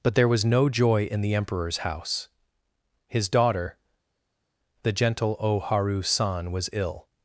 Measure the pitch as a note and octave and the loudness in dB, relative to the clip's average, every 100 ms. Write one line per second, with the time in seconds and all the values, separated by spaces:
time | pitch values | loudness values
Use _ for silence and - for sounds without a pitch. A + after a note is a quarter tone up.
0 | B2 A2 A#2+ A#2 A2 A#2+ C#3+ A#2+ A#2+ A2 | 2 4 4 4 4 2 2 2 2 2
1 | G#2 G#2 G#2 G#2 G2+ F#2 E2+ - F2+ D#2+ | 0 -2 0 0 -2 -4 -4 -4 -6 -6
2 | - - - _ _ _ _ _ _ _ | -8 -10 -10 _ _ _ _ _ _ _
3 | _ A#2+ G2 B2 A#2+ G2 F2 - _ _ | _ -4 2 4 4 0 -6 -10 _ _
4 | _ _ _ _ _ _ _ _ A2+ G#2 | _ _ _ _ _ _ _ _ -4 0
5 | A#2 A2+ A2 A2 G#2+ G#2 - G#2+ G2+ G2 | 0 0 -2 0 0 0 0 0 0 -2
6 | F2+ - G#2 F2+ F2 F#2 F2+ G#2+ F2+ D#2 | -2 -2 -2 -2 -4 -6 -4 -4 -4 -6
7 | _ _ | _ _